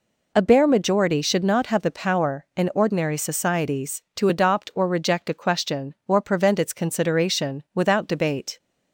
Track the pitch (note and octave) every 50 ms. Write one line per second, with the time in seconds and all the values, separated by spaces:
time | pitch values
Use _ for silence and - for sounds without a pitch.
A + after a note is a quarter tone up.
0 | _ _ _ _ _ _ _ G#3 F#3+ - A#3 C4 D4+ D4 C4+ G#3 F3 - F#3 G#3
1 | G3 F3 E3 D3 D3 - - F#3 F3+ G3 G3+ A#3+ C4 - A3+ G3+ - E3+ - -
2 | - G3 F#3 F3+ E3 C#3+ C3+ C#3 _ _ _ - F3+ F3+ - G3 G#3+ A3 G3+ F3+
3 | D#3+ D#3 D3+ D3+ - - D3+ - - F3+ F3 E3+ D#3 C#3+ C#3 C3+ C3 - - -
4 | _ _ _ - G#3 F#3+ F3+ D#3+ F#3+ F#3 G3 G3+ _ - _ - F#3 F3+ F3+ E3+
5 | D#3+ - F3 F3 _ - D#3 _ - F#3 F3 - - - D3+ C#3 C3+ C#3 D#3+ _
6 | _ - F#3+ G3+ G3+ - G3+ F3 F#3+ G3 G#3 F#3 D#3+ - - - F3 E3 - -
7 | E3 E3+ D#3+ E3 E3+ F#3 - - D#3+ C#3 C3+ C#3+ - _ _ - D3+ F#3+ G3 G#3+
8 | - - E3+ D3+ E3 D3+ C#3+ C3 - - - _ _ _ _ _ _ _